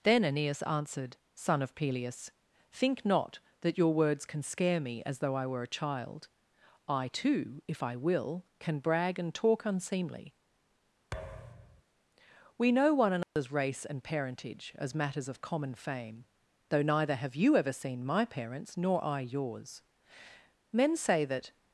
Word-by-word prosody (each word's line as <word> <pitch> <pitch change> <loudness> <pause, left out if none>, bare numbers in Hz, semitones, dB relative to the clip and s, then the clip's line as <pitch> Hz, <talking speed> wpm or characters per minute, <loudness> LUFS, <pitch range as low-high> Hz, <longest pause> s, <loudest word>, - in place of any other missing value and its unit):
Then 220 +1 +7
Aeneas 145 -1 0
answered, 145 -4 -3 0.2
"Son 165 -6 +1
of 130 -1 -5
Peleus, 125 -4 -4 0.4
think 260 -1 +1
not 190 -5 +2 0.2
that 170 +1 0
your 165 -3 +6
words 150 -2 +3
can 150 - -6
scare 175 +4 +1
me 120 -5 -6
as 140 -2 -5
though 135 0 0
I 130 -1 -1
were 130 -1 -3
a 120 - -6
child. 140 -2 -5 0.6
I 135 -3 0
too, 270 - 0
if 160 -4 -5
I 120 0 -3
will, 170 +4 -1
can 160 -4 -2
brag 170 +4 +2
and 165 -2 -4
talk 225 0 +3
unseemly. 185 -3 -3 2.2
We 240 +1 +5
know 285 +5 +6
one 235 -7 +6
another's 155 -7 -2
race 135 -3 -1
and 140 -4 -8
parentage 135 -5 -6
as 140 0 -5
matters 145 -2 -2
of 130 -5 -9
common 140 -6 -4
fame, 120 -1 -8 0.4
though 150 -2 +4
neither 150 -1 +3
have 135 +1 -6
you 270 - +7
ever 135 - +2
seen 125 -2 -6
my 195 - +3
parents 130 - -9
nor 180 0 +2
I 140 -2 -1
yours. 125 -4 -6 0.9
Men 275 +8 +5
say 170 - +3
that 135 -2 -4
150 Hz, 155 wpm, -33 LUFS, 135-180 Hz, 2.2 s, Then